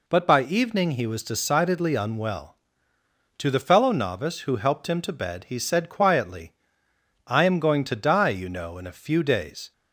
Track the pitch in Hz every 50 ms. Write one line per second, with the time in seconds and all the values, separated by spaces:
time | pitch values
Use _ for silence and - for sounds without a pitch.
0 | _ _ - 180 175 - 151 139 131 135 180 226 254 233 214 202 180 170 139 120
1 | 120 110 113 107 - - 117 - - - 147 151 175 175 180 160 170 165 147 110
2 | 101 107 113 110 110 110 101 80 73 - _ _ _ _ _ _ _ _ _ _
3 | _ _ _ _ _ _ _ - - 143 131 131 - - 180 208 254 262 226 143
4 | 104 90 90 95 127 165 - - - - 131 104 110 135 151 - - - 170 175
5 | 170 - 165 120 98 87 87 92 - _ 123 120 - - 170 175 165 - - -
6 | 202 190 180 139 107 87 90 87 82 - _ _ _ _ _ _ _ _ _ _
7 | _ _ _ _ _ - 123 139 170 185 185 170 151 156 147 143 135 - 135 107
8 | 101 147 165 202 202 151 104 92 92 90 90 90 85 85 85 90 92 90 - -
9 | - - 156 170 160 135 123 101 80 - - - - - _ _ _ _